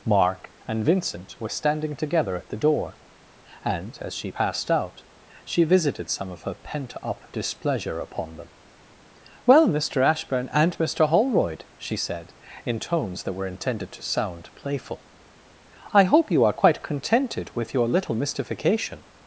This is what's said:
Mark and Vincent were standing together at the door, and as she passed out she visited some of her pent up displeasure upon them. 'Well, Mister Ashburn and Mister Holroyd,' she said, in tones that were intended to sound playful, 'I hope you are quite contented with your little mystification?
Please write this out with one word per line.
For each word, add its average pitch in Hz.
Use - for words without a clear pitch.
Mark 95
and 110
Vincent 143
were 110
standing 151
together 143
at -
the 110
door, 113
and 98
as -
she 98
passed -
out 123
she -
visited 156
some -
of 90
her -
pent -
up -
displeasure 107
upon 80
them. 82
'Well, 294
Mister 147
Ashburn 131
and 165
Mister 160
Holroyd,' 160
she -
said, 85
in 117
tones 104
that 95
were 95
intended 98
to -
sound 90
playful, -
'I 196
hope 262
you 147
are 107
quite -
contented 151
with 120
your 120
little 120
mystification? 131